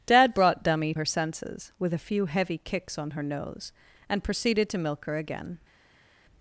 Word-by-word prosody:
Dad 250 0 +9
brought 185 -4 +5
"Dummy" 155 -2 +1
her 155 -1 -3
senses 185 - -3
with 180 -3 -1
a 170 - -1
few 205 +2 -1
heavy 180 -1 -1
kicks 180 +1 -6
on 150 0 -6
her 150 0 -6
nose, 145 0 -7 0.4
and 200 -2 -1
proceeded 215 0 +1
to 205 - -3
milk 150 -3 -4
her 150 0 -3
again. 160 +2 -8
175 Hz, 180 wpm, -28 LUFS, 155-205 Hz, 0.4 s, Dad